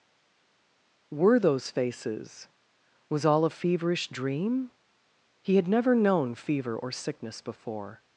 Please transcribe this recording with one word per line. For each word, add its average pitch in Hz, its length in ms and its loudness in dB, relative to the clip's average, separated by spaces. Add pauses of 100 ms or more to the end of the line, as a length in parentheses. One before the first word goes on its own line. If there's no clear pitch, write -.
(1080)
Were 196 300 4
those 143 300 2
faces, 123 800 -6 (600)
was 151 160 -2
all 156 220 4
a 156 40 2
feverish 175 580 -2
dream? 190 640 -4 (680)
He 190 160 2
had 190 100 4
never 240 300 2
known 180 380 2
fever 123 440 -4
or 127 140 -8
sickness - 480 -10
before. 107 640 -10 (140)